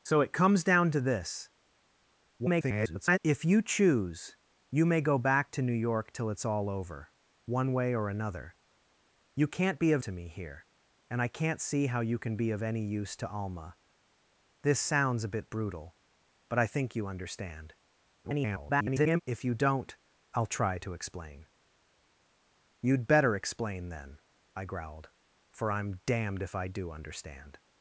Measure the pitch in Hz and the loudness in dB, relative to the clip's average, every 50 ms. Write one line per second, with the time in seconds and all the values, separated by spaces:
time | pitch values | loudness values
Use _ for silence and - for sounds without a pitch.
0 | _ - 156 151 135 - - 147 180 190 202 190 160 196 180 175 175 170 147 147 | _ 2 4 4 4 2 2 4 6 6 6 6 6 6 6 6 6 4 2 2
1 | 123 131 123 98 87 - - - - - _ _ _ _ _ _ _ _ _ _ | 2 2 2 0 -2 -6 -10 -12 -12 -16 _ _ _ _ _ _ _ _ _ _
2 | _ _ _ _ _ _ _ _ 117 175 175 170 - 135 104 107 107 110 80 - | _ _ _ _ _ _ _ _ 0 2 2 2 2 0 2 2 0 0 -2 -4
3 | - - 180 196 - 160 143 - - 160 190 226 214 - - - 202 180 143 113 | 0 2 2 2 4 2 2 2 4 4 4 4 4 2 2 6 6 6 6 6
4 | 95 90 82 - - - - _ _ _ _ _ _ _ 131 147 165 170 170 160 | 2 -2 -6 -10 -14 -16 -18 _ _ _ _ _ _ _ 2 4 4 6 4 4
5 | 143 151 143 131 120 135 135 139 143 _ - - 131 123 120 113 113 117 113 110 | 4 2 2 2 4 4 4 4 2 _ -2 -2 0 2 2 2 2 2 0 0
6 | 107 - - - 120 110 107 - - 117 107 104 101 101 98 98 90 85 80 69 | -2 -4 -6 -4 -2 -2 -2 -2 -2 -2 0 0 0 -2 -2 -4 -6 -6 -10 -14
7 | 69 _ _ _ _ _ _ _ _ - 117 127 131 135 127 127 123 123 123 113 | -14 _ _ _ _ _ _ _ _ -2 0 0 0 2 0 0 0 0 0 0
8 | 107 101 101 104 110 107 90 82 65 85 _ _ _ _ _ _ _ _ _ _ | 0 -2 -2 -2 -4 -4 -4 -8 -12 -12 _ _ _ _ _ _ _ _ _ _
9 | _ _ _ _ _ _ _ 135 151 143 - - 180 190 151 - 165 160 151 139 | _ _ _ _ _ _ _ 0 0 0 2 0 0 0 0 2 4 4 4 2
10 | 123 113 92 87 87 87 - 98 87 76 69 71 - _ _ _ _ _ _ _ | 0 -4 -8 -8 -10 -10 -10 -10 -10 -10 -12 -16 -20 _ _ _ _ _ _ _
11 | _ _ 120 120 120 123 - - 160 160 156 - - - - 143 143 131 123 120 | _ _ -2 -2 -2 -2 -2 -2 -2 -2 -2 -2 -4 -2 0 0 0 2 0 0
12 | 117 113 120 113 - 120 110 104 117 113 107 101 113 113 110 113 107 101 104 104 | 0 0 -2 -2 -2 -4 -2 0 0 0 0 -2 -2 -2 -2 -2 -2 -2 -2 -2
13 | 104 98 - - 120 - 101 104 101 95 92 85 80 82 - _ _ _ _ _ | -4 -6 -6 -8 -8 -6 -6 -6 -6 -6 -6 -8 -10 -14 -16 _ _ _ _ _
14 | _ _ _ _ _ _ _ _ _ _ _ _ - 143 143 - - - 156 143 | _ _ _ _ _ _ _ _ _ _ _ _ 2 2 2 2 0 0 2 2
15 | 139 131 123 113 110 101 104 110 - _ - 110 110 101 90 80 78 87 _ _ | 4 2 2 0 -2 -2 -4 -6 -6 _ -4 -2 -2 -2 -4 -6 -12 -14 _ _
16 | _ _ _ _ _ _ _ _ _ _ 117 120 117 107 - 147 135 120 - 117 | _ _ _ _ _ _ _ _ _ _ 0 2 2 2 0 -2 -4 -2 -2 -4
17 | 104 98 95 90 92 87 - - 101 87 80 78 78 80 - _ _ _ _ _ | -4 -4 -6 -8 -8 -10 -8 -8 -8 -10 -10 -12 -14 -16 -18 _ _ _ _ _
18 | _ _ _ _ _ - 139 147 139 107 101 90 71 - 139 143 - - 135 135 | _ _ _ _ _ -4 -2 -2 0 -2 -2 -4 -4 0 0 0 2 0 2 2
19 | 151 160 165 170 _ - 117 - - 127 120 113 139 139 139 131 - - - _ | 2 2 2 0 _ -4 -6 -4 -2 -2 0 2 2 2 2 0 -4 -8 -16 _
20 | _ _ _ _ _ _ - 123 113 - - - 120 98 92 92 - 98 87 85 | _ _ _ _ _ _ -2 -2 -2 -2 -2 0 0 0 0 -4 -6 -8 -10 -8
21 | - - - 87 82 78 71 71 82 _ _ _ _ _ _ _ _ _ _ _ | -10 -10 -10 -10 -12 -12 -14 -16 -20 _ _ _ _ _ _ _ _ _ _ _
22 | _ _ _ _ _ _ _ _ _ _ _ _ _ _ _ _ - 123 135 131 | _ _ _ _ _ _ _ _ _ _ _ _ _ _ _ _ 2 2 2 2
23 | 117 - 151 151 143 123 104 95 - - - - 117 104 98 92 90 87 85 76 | 4 4 4 6 6 4 2 0 -4 -6 -6 -4 -4 -4 -4 -6 -8 -8 -10 -10
24 | 71 67 69 - _ _ _ _ _ _ _ 98 98 87 95 87 80 78 78 80 | -12 -16 -18 -20 _ _ _ _ _ _ _ -10 -8 -6 -8 -8 -8 -10 -14 -16
25 | 82 - _ _ _ _ _ _ _ _ _ - 117 107 101 104 101 101 98 92 | -18 -20 _ _ _ _ _ _ _ _ _ -4 -2 -2 0 -2 -2 -4 -8 -6
26 | _ - 123 117 110 101 98 92 95 87 - 95 92 95 95 101 92 85 78 78 | _ -2 0 0 0 -2 -2 -4 -6 -4 -4 -6 -6 -4 -6 -6 -8 -6 -8 -10
27 | 76 76 78 - - 80 69 65 69 73 71 - _ _ _ _ | -12 -12 -14 -14 -14 -14 -16 -16 -18 -20 -20 -20 _ _ _ _